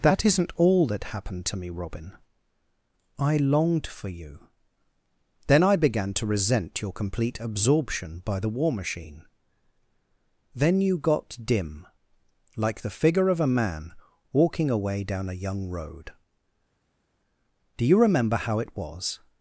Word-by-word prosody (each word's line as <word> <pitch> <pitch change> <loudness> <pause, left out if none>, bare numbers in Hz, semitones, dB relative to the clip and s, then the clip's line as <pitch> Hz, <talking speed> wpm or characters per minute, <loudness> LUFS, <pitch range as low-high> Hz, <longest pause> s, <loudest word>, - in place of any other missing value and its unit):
That 195 +3 +4
isn't 190 -4 +3
all 175 -1 +5
that 105 -4 -5
happened 95 -3 -9
to 100 - -1
me, 90 -1 -8
Robin. 85 0 -11 1.0
I 145 +2 +2
longed 150 +3 +2
for 100 - -10
you. 85 -5 -14 1.0
Then 145 +3 +7
I 195 +2 +6
began 110 - 0
to 105 - 0
resent 105 -2 0
your 100 -3 -5
complete 115 +5 -4
absorption 110 - 0
by 100 -3 -3
the 110 +3 -2
war 145 +9 0
machine. 85 - -7 1.3
Then 170 +9 +3
you 190 -2 +2
got 155 -4 -1
dim, 90 -9 -3 0.7
like 110 0 -2
the - - -5
figure 165 - +3
of 180 -2 +1
a 160 - +2
man 90 -11 -1 0.4
walking 155 0 +3
away 100 -3 -2
down 95 -1 -5
a - - -7
young 95 0 -6
road. 80 -2 -11 1.6
Do 120 - -1
you 180 - +6
remember 140 - +4
how 110 0 -2
it 115 - -6
was? 90 +3 -6
110 Hz, 140 wpm, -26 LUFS, 95-150 Hz, 1.6 s, Then